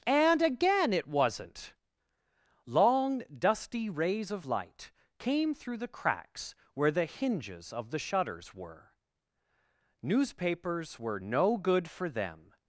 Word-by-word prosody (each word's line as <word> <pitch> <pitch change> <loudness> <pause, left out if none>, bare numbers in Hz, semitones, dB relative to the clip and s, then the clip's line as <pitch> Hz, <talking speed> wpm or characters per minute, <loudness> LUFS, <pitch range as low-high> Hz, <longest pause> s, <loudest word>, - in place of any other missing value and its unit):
And 310 +6 +6
again 330 - +4
it 175 - 0
wasn't! 140 -7 -1 0.9
Long, 255 - +4
dusty 220 - 0
rays 190 +4 -1
of 205 -3 -7
light - - -5 0.3
came 300 +4 0
through 245 -3 -8
the 240 +2 -6
cracks - - -4 0.2
where 150 +1 +3
the 175 +2 +1
hinges 140 - -5
of 115 0 -8
the 155 - -3
shutters 150 - -3
were. 85 -5 -16 1.1
Newspapers 175 - -1
were 110 -4 -5
no 135 - +2
good 185 -3 +1
for 180 -1 -5
them. 95 - -7
180 Hz, 125 wpm, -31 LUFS, -, 1.1 s, And